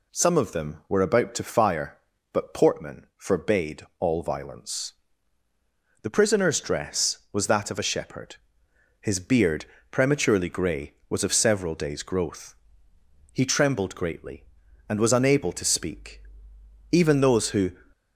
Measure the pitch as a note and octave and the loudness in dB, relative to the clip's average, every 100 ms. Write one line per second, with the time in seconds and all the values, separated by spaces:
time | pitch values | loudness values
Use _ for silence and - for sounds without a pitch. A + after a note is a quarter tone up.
0 | _ - F3 E3+ A2 E2+ D2+ E2 _ G2 | _ 0 2 2 0 -4 -6 -10 _ 0
1 | F#2 A#2 A2 - - - G#2+ D#2+ C#2+ - | 2 2 0 -8 -2 2 2 0 -6 -12
2 | _ _ _ - - - D#3 - D2 C2 | _ _ _ -6 -6 2 2 2 -12 -14
3 | _ _ - F2+ F2+ G#2 D#2 D#2 - _ | _ _ -2 -2 0 -2 -2 -10 -18 _
4 | F2+ E2 D2+ C#2+ C#2 A#1 - - - _ | -4 -2 -4 -8 -10 -16 -12 -12 -12 _
5 | _ _ _ _ _ _ _ _ _ _ | _ _ _ _ _ _ _ _ _ _
6 | A2 - G#3+ G#3+ F3+ - - D#2+ D2+ - | -2 2 4 4 2 0 -2 -4 -2 -4
7 | - - _ G#2 G2+ G#2+ G#2 G2+ - - | -4 -6 _ -4 2 0 0 -6 -4 -6
8 | - - A1 - _ _ _ _ _ _ | -8 -16 -16 -20 _ _ _ _ _ _
9 | - F#2 F#2 B2+ F2+ D#2 - - _ - | -4 -4 2 4 4 0 -8 -20 _ 0
10 | C3+ C#3+ - G2+ F2 - F2+ D2 D2 _ | 2 2 2 2 0 -2 -2 -2 -8 _
11 | _ G2+ G2 - A#2 G#2 F2+ D#2+ D2 C#2+ | _ -4 0 2 2 2 -2 -6 -6 -8
12 | - F#2 D#2+ - - _ _ _ _ _ | -4 -4 -4 -8 -20 _ _ _ _ _
13 | _ _ - - C3 - C#3+ A#2 F#2 - | _ _ -10 -2 0 2 2 0 -4 -4
14 | E2+ - C#2 - - _ _ - - G#2 | -6 -6 -12 -16 -20 _ _ -20 -6 0
15 | A2+ A#2+ C3+ C#3+ F2+ - - - E2 - | 2 4 4 2 0 -4 -4 -2 -4 -10
16 | - - - - - - - - - E3 | -18 -20 -20 -20 -20 -20 -20 -20 0 4
17 | D#3 C#3+ C3+ A#2 - G#2 F#2 - _ _ | 4 4 4 4 2 0 0 -4 _ _
18 | _ | _